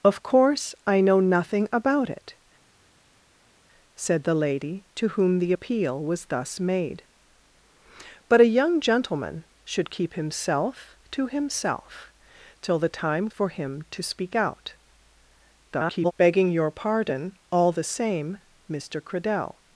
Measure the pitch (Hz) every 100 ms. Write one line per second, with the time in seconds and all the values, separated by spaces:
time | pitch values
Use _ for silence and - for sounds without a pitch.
0 | 202 - - 262 269 285 - - - 196
1 | 190 190 185 180 170 208 208 240 269 285
2 | 240 - - - _ _ _ _ _ _
3 | _ _ _ _ _ _ _ _ _ -
4 | - 165 156 160 151 139 147 190 _ -
5 | 220 - 185 185 175 180 - 233 156 135
6 | 147 170 - 131 143 - 180 185 160 170
7 | _ _ _ _ _ _ _ _ _ -
8 | - - _ 233 233 226 302 339 262 233
9 | 254 151 90 160 - _ - - 170 -
10 | 170 - 151 - - 143 208 - - -
11 | _ - 262 285 285 - 180 127 - -
12 | - _ _ - - _ - 170 165 -
13 | 160 156 214 - 196 - 139 139 - -
14 | 180 - 185 226 185 - - - _ _
15 | _ _ _ _ _ _ _ 143 165 -
16 | 170 - 175 180 185 165 156 - 214 220
17 | 214 131 175 - _ 175 175 170 156 -
18 | 226 180 147 196 _ _ - 151 - 156
19 | - 180 214 202 120 - _